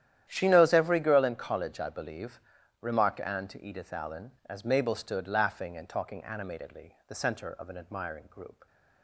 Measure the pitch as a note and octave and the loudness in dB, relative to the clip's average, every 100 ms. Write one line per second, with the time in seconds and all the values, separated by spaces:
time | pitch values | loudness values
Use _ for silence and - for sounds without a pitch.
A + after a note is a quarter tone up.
0 | _ _ _ - F#3+ F3+ E3 E3+ D#3+ E3+ | _ _ _ -2 8 8 10 6 4 2
1 | D#3 C#3+ B2+ A#2+ - G2+ E2+ - D2+ D#2 | 6 6 6 -2 -4 -4 -4 -6 -8 -6
2 | D#2 D#2+ A#2 - _ _ _ _ A#2 A#2 | -10 -10 -10 -12 _ _ _ _ -2 2
3 | G#2 - - G2 F#2+ - G2+ F#2 E2+ E2+ | 2 2 -6 -6 -6 -12 -12 -12 -8 -8
4 | D#2 D#2+ A#2 _ - G2+ A2 C3+ A#2+ G#2+ | -8 -10 -12 _ -14 -10 0 2 2 -4
5 | - G2 F2+ G#2+ G#2 - F2+ E2+ E2+ G#2+ | -4 -6 -2 2 0 0 -10 -10 -6 -6
6 | F2 F#2+ - G#2+ F#2+ E2 D2 D#2 E2 _ | -6 -10 -10 -10 -8 -10 -12 -16 -20 _
7 | _ - B2+ A2 F2+ - F2 F2+ E2+ G2 | _ -4 -4 -4 -10 -10 -12 -12 -10 -8
8 | F2 D#2 D#2+ - F2+ - - _ _ _ | -6 -8 -14 -16 -16 -18 -20 _ _ _